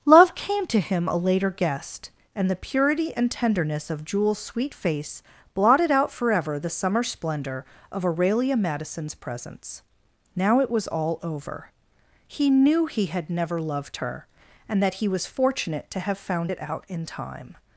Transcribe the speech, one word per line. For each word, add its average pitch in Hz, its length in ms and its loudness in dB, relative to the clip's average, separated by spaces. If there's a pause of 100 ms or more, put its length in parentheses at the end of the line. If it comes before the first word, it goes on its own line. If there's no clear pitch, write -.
Love 330 280 10
came 403 320 -4
to 226 140 2
him 175 280 0
a - 100 0
later 185 340 2
guest, - 580 -4 (260)
and 196 140 0
the 185 60 0
purity 294 600 0
and 240 140 0
tenderness 170 640 0
of 151 140 -6
Jewel's 208 340 0
sweet 262 340 -6
face 151 480 -4 (320)
blotted 277 380 4
out 269 200 2
forever 160 480 0
the 165 120 -6
summer 196 320 -2
splendor 139 640 -6 (260)
of 185 120 -4
Aurelia 196 540 0
Madison's 151 560 -4
presence. - 680 -12 (520)
Now 202 240 4
it 277 120 0
was 226 160 -2
all 160 340 -2
over; - 480 -8 (560)
he 285 240 0
knew 294 380 6
he 208 200 -2
had 160 220 -4
never 170 320 -2
loved 147 360 -4
her, 127 300 -6 (400)
and 196 160 2
that 196 220 0
he 208 40 0
was 185 180 -2
fortunate 254 640 -2
to 190 100 -6
have 196 180 -4
found 170 320 -4
it 185 140 -6
out 151 260 -8
in 170 160 -8
time. 131 520 -12 (220)